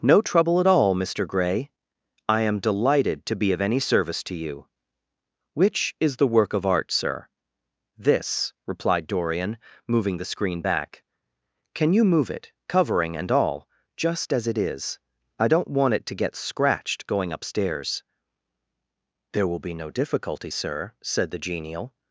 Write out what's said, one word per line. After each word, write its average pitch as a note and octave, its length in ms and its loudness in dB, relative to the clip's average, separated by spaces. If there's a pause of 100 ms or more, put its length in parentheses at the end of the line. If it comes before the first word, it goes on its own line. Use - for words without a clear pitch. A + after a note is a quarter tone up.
"No D3+ 200 8
trouble E3+ 380 2
at F3+ 80 4
all, A#2+ 280 6
Mister F#2 320 -2
Gray. F#2 420 0 (580)
I A2 140 2
am G#2+ 180 0
delighted G#2 680 2
to A2 80 -2
be G2 160 0
of F2 100 0
any G#2+ 180 2
service F#2 440 0
to F#2 120 -8
you. D2+ 300 -8 (880)
Which - 460 0
is D3 160 2
the B2 180 2
work G#2+ 200 4
of F#2+ 120 -2
art, F#2 260 2
sir?" - 360 -4 (680)
"This," G#2+ 580 0 (120)
replied F2 400 -2
Dorian, F2+ 520 -2 (280)
moving G2+ 320 0
the F#2 140 -8
screen F2+ 320 -2
back. E2 420 -2 (720)
"Can D#3+ 180 2
you A3 120 4
move E3 260 2
it, - 220 -10 (160)
covering F#2 480 0
and F2+ 120 -4
all, F2 380 0 (300)
just E3 360 -4
as A#2 140 0
it A2 100 -2
is? D#2 440 -4 (360)
I A2+ 120 2
don't D#3 260 0
want C3+ 200 2
it - 120 -4
to G2 140 -10
get - 160 -2
scratched - 680 -2
going F#2 260 -2
upstairs." D#2+ 720 -4 (1300)
"There G2 160 0
will F2 100 -4
be E2+ 160 -8
no D#2 160 -8
difficulty, E2+ 600 -4
sir," D#2 520 -8
said F2+ 300 -4
the F2 80 -8
genial E2 560 -8 (160)